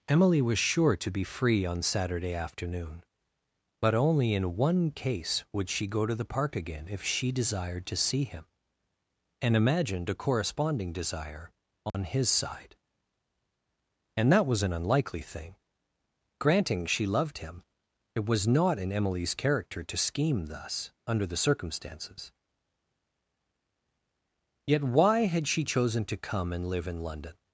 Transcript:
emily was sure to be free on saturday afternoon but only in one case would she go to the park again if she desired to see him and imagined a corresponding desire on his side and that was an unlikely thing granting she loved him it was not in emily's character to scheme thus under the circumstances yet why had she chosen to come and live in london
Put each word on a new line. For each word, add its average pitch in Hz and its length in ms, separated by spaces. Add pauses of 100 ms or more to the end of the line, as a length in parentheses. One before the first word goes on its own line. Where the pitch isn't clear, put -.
emily 170 340
was 117 180
sure 156 360
to - 160
be 95 120
free 113 420
on 87 160
saturday 90 520
afternoon 85 680 (760)
but 110 160
only 131 380
in 92 240
one 165 340
case - 640
would 98 160
she - 180
go 107 180
to 113 100
the 113 100
park 143 300
again 82 340
if 101 140
she - 280
desired 90 540
to - 100
see 135 280
him - 220 (960)
and 117 140
imagined 110 540
a 98 60
corresponding 123 760
desire 80 600 (340)
on 101 180
his 120 260
side - 460 (1400)
and 117 160
that 190 140
was 110 180
an 90 100
unlikely 87 480
thing 82 340 (840)
granting 147 460
she - 200
loved 131 340
him 82 220 (540)
it 107 100
was 107 220
not 147 320
in 95 120
emily's 95 420
character 123 500
to - 140
scheme 139 500
thus - 440 (140)
under 110 200
the 85 120
circumstances - 960 (2250)
yet 147 180
why 190 420
had 165 220
she 156 160
chosen 117 420
to - 120
come 90 360
and 87 140
live 90 200
in 85 140
london 78 340 (180)